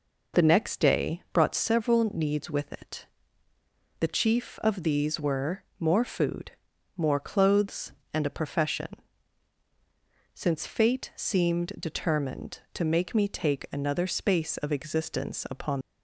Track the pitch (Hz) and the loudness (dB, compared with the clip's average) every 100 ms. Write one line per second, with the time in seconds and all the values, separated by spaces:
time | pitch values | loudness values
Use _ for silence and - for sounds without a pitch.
0 | _ _ _ - 160 180 - - 143 - | _ _ _ 4 6 4 2 2 2 4
1 | 71 175 _ - 156 - - 226 220 233 | 0 -4 _ 2 2 0 0 0 2 2
2 | 226 - 151 147 - 143 143 - - - | 2 0 -2 -2 -2 -4 -4 -12 -12 -14
3 | - _ _ _ _ _ _ _ _ _ | -14 _ _ _ _ _ _ _ _ _
4 | 160 - 220 233 - - 220 196 156 147 | -2 0 2 0 -2 -2 -2 0 0 0
5 | 151 151 147 135 139 190 _ _ 160 190 | 0 -2 -2 0 -2 -4 _ _ 2 2
6 | 247 - 147 - - - _ _ _ - | 0 0 0 0 -10 -16 _ _ _ -2
7 | 160 143 - - 190 202 202 - - - | 2 2 0 2 4 4 0 -6 -14 -16
8 | _ 156 143 - 151 - 240 - - - | _ -2 -2 -2 -2 0 0 -2 -8 -10
9 | _ _ _ _ _ _ _ _ _ _ | _ _ _ _ _ _ _ _ _ _
10 | _ _ _ - 180 160 - - 226 254 | _ _ _ -4 -2 -2 -4 2 2 2
11 | - - - 185 170 170 175 - 160 - | -6 -10 -2 2 2 2 -2 -6 -8 -4
12 | - 151 135 - - - _ - 160 165 | 0 0 0 -6 -10 -12 _ -2 0 2
13 | 180 220 202 - 156 143 - 147 143 143 | 2 0 0 0 0 0 -4 -4 -2 -2
14 | 180 - - 180 156 - 143 147 - 160 | -2 -2 0 0 0 -6 -4 -4 -2 -4
15 | - - 147 - - 139 - 139 - _ | -2 -6 -6 -8 -8 -6 -4 -4 -6 _